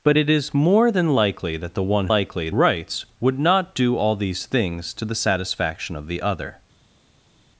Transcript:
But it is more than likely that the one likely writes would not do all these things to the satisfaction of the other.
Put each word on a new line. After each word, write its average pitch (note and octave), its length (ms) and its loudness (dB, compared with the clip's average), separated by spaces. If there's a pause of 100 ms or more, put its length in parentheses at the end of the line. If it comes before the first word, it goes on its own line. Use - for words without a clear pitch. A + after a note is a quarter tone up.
But D3 140 6
it D3+ 140 2
is D3+ 240 0
more G3 380 4
than E3+ 220 2
likely G2 440 0
that E2 160 -8
the G2 100 -2
one G2 240 2
likely F#2 460 0
writes A2 540 -2 (140)
would C3 200 0
not F3+ 340 0
do B2 220 2
all G#2 200 2
these G2 300 -4
things F2 480 -4
to - 100 -8
the A2 120 -6
satisfaction F2 800 -4
of D2+ 100 -10
the E2 160 -6
other. E2+ 400 -6 (960)